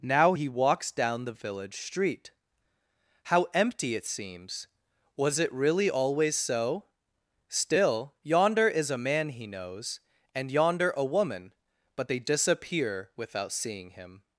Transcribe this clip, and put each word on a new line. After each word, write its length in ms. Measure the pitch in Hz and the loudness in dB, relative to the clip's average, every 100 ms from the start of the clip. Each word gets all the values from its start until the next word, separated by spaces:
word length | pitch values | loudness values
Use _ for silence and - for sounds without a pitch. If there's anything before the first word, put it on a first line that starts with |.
Now 320 | 127 139 170 | 2 6 6
he 180 | 180 147 | 4 -4
walks 420 | 123 135 170 - | 2 2 2 -2
down 340 | - 117 117 | -2 -2 -2
the 80 | 123 | -6
village 460 | 110 110 98 98 - | -8 -8 -8 -10 -12
street. 540 | - 180 190 113 - _ _ _ _ _ _ _ _ _ | -8 -2 -2 -4 -14 _ _ _ _ _ _ _ _ _
How 220 | - 175 175 | 2 2 4
empty 420 | 175 226 - 131 | 2 2 0 -4
it 100 | 107 | -4
seems! 600 | - - 98 90 92 - - _ _ _ _ | -4 -8 -10 -12 -12 -14 -14 _ _ _ _
was 240 | - 143 143 | -2 0 2
it 120 | 165 | -2
really 380 | 127 143 175 202 | 2 2 4 2
always 480 | 131 131 143 156 147 | 2 0 2 0 0
so? 480 | - 120 117 180 _ _ _ _ _ _ _ | -2 0 0 -4 _ _ _ _ _ _ _
Still, 640 | - - 160 185 113 143 _ | -6 2 4 4 2 -6 _
yonder 460 | 147 165 202 220 220 | 2 4 6 6 4
is 240 | 160 139 | 2 -2
a 60 | 127 | -2
man 320 | 127 151 151 | 0 0 -2
he 180 | 123 107 | -8 -10
knows 520 | 95 90 95 120 - _ _ _ | -8 -8 -10 -10 -12 _ _ _
and 160 | 131 131 | -6 0
yonder 400 | 143 165 175 175 | 4 4 4 0
a 80 | - | 0
woman 500 | 135 175 185 95 95 _ _ _ _ - | 0 0 0 -4 -12 _ _ _ _ -8
but 140 | 127 | -4
they 100 | 127 | -4
disappear 920 | 123 147 - 165 - 165 120 98 101 - | 0 0 2 0 -2 -2 -2 -4 -10 -12
without 360 | 113 104 98 | -8 -6 -6
seeing 380 | - 117 101 90 | -6 -6 -8 -12
him. 340 | 92 90 98 _ | -16 -18 -20 _